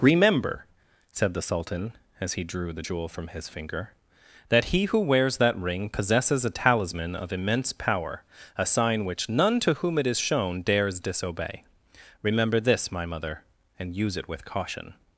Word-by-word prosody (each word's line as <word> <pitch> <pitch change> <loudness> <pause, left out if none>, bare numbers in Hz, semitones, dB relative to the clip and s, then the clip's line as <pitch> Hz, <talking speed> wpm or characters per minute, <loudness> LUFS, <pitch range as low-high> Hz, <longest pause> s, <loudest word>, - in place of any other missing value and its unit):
"Remember," 170 +11 +6 0.5
said 95 -4 0
the 85 - -3
sultan, 90 +6 -4 0.2
as - - -2
he 90 - -4
drew 85 0 -6
the 80 - -8
jewel 85 0 -5
from 85 0 -10
his - - -9
finger, 80 0 -8 0.5
"that 120 +1 +5
he 185 +3 +3
who 220 +2 +2
wears 130 -7 +3
that 120 -4 +4
ring 90 +3 -3
possesses 120 +6 +2
a 115 - 0
talisman 90 -8 +1
of 90 -1 -8
immense 105 +8 0
power - - -2 0.3
a - - +1
sign 115 -3 +2
which 90 +4 -3
none 210 - +4
to 180 -9 +4
whom 170 0 -1
it 140 - +1
is 120 -2 +2
shown 90 -1 0
dares 100 -2 +2
disobey; 90 -2 -5 0.6
remember 110 +1 +3
this, 115 -4 +2
my 85 -1 -4
mother, 80 -2 -7 0.3
and 90 -1 -8
use 105 -2 -1
it - - -7
with - - -9
caution." - - -7
105 Hz, 175 wpm, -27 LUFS, 90-125 Hz, 0.6 s, Remember